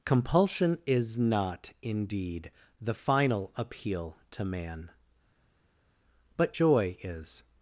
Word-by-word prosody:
Compulsion 170 Hz, +6 st, +4 dB
is 120 Hz, -4 st, +2 dB
not 105 Hz, -7 st, 0 dB
indeed 100 Hz, -7 st, -5 dB, 0.3 s
the 115 Hz, +1 st, -2 dB
final 125 Hz, -7 st, +2 dB
appeal 90 Hz, -8 st, -6 dB
to 100 Hz, -, -6 dB
man, 85 Hz, -2 st, -7 dB, 1.5 s
but 170 Hz, -, +2 dB
joy 120 Hz, -, +4 dB
is. 80 Hz, -8 st, -10 dB
105 Hz, 95 wpm, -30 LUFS, 90-130 Hz, 1.5 s, Compulsion